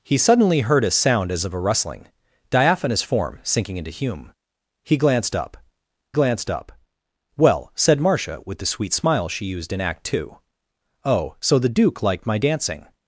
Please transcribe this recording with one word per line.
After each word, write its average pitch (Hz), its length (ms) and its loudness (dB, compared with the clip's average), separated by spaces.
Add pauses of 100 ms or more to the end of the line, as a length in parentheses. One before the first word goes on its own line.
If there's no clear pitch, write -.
He 143 140 0
suddenly 196 440 4
heard 127 220 2
a 95 80 0
sound 104 400 2
as 90 140 -4
of 87 80 -6
a 92 60 -6
rustling, 87 480 -2 (420)
diaphanous 131 540 2
form 85 420 -4
sinking 98 340 -4
into 82 140 -8
Hume. 82 420 -8 (520)
He 151 120 2
glanced 127 380 2
up - 220 -6 (540)
glanced 127 380 0
up. - 220 -8 (680)
"Well," 101 380 2
said 147 240 2
Marcia 151 460 -2
with 95 120 -8
the 98 80 -10
sweet - 280 -4
smile 127 340 -2
she - 180 -8
used 90 260 -6
in 95 100 -4
Act 85 220 -4
Two - 360 -6 (640)
("Oh, 95 360 -2
so 135 200 2
the 123 100 0
Duke 208 320 2
liked 95 240 -2
my 107 140 0
dancing!") 139 480 -4 (200)